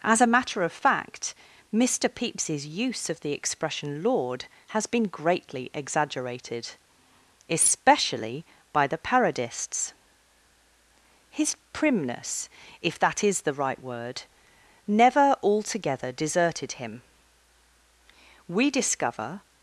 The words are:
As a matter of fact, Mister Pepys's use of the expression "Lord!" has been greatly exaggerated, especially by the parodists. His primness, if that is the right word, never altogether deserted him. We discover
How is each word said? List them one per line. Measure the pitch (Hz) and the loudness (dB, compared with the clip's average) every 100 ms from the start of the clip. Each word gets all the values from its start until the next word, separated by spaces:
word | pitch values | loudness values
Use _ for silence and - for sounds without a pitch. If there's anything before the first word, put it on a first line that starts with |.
As | - 220 | 2 4
a | 240 | 6
matter | 240 254 214 | 4 0 -2
of | 170 | -2
fact, | - 269 196 - - - - - - _ | 2 0 0 -4 -10 -12 -12 -20 -20 _
Mister | 214 247 - 247 | 0 2 2 -2
Pepys's | - 240 - - 147 | -2 -6 -4 -4 -4
use | 147 165 254 - - | -6 -4 -4 -4 -6
of | 165 | -6
the | 147 | -4
expression | 139 - - 156 - 147 143 | -4 -6 -4 -4 -4 -6 -2
"Lord!" | 202 247 123 127 - - - | 0 0 0 -6 -10 -18 -4
has | 220 - | -4 0
been | 240 | 0
greatly | 208 - 160 180 - 131 127 | 0 0 0 0 -2 -10 -8
exaggerated, | - 135 160 151 139 127 123 - 120 - - _ _ _ _ _ _ - | -10 -4 -2 0 -4 -6 -8 -8 -8 -8 -16 _ _ _ _ _ _ -4
especially | 165 - - - 294 - 120 110 135 - _ _ | 2 4 4 6 4 2 -4 -6 -8 -12 _ _
by | 151 139 | 0 2
the | 160 | -2
parodists. | - 254 196 135 117 - - - - - _ _ _ _ _ _ _ _ _ _ _ _ _ | 0 2 2 0 -6 -6 -8 -6 -8 -12 _ _ _ _ _ _ _ _ _ _ _ _ _
His | - 302 - _ | -4 -4 -4 _
primness, | - 302 233 127 - - - - - - - | 0 2 2 0 -6 -8 -8 -10 -16 -20 -6
if | 170 - | -4 2
that | 170 - | 0 4
is | 208 180 | 2 2
the | - | -2
right | 139 135 - | 0 -2 -2
word, | 127 120 120 - - _ _ _ _ _ - | -8 -8 -8 -10 -16 _ _ _ _ _ 0
never | 208 247 285 285 - | 6 6 8 4 6
altogether | 202 208 208 214 165 131 127 | 2 2 -2 -4 -4 -4 -6
deserted | 123 156 180 170 - 131 - | -4 0 2 2 0 -10 -10
him. | 117 117 _ _ _ _ _ _ _ _ _ _ _ _ - - - | -12 -12 _ _ _ _ _ _ _ _ _ _ _ _ -20 -20 -4
We | 175 285 | 0 2
discover | 269 208 - 127 - 110 190 _ _ | 2 -2 -2 -2 -4 -10 -10 _ _